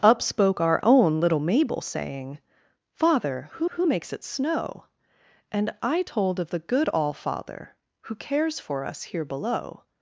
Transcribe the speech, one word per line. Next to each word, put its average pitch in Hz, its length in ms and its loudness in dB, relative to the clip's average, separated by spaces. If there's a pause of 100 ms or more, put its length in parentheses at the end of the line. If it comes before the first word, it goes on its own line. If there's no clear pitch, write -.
Up 233 180 8
spoke - 380 0
our 165 220 2
own 202 380 6
little 160 200 4
Mabel, 202 420 2
Saying, 139 580 -8 (540)
"Father, 156 600 0
who 330 180 -2
who 349 160 -2
makes 220 260 -2
it - 120 -10
snow?" - 640 -6 (680)
And 208 300 -2
I 311 200 0
told 190 380 -2
of 165 100 -4
the 175 80 -4
good 269 300 0
All 147 260 -2
father - 640 -10 (260)
Who 220 140 -10
cares 302 420 -4
for 135 260 -6
us - 200 -10
here 165 200 -6
below. 147 600 -6 (180)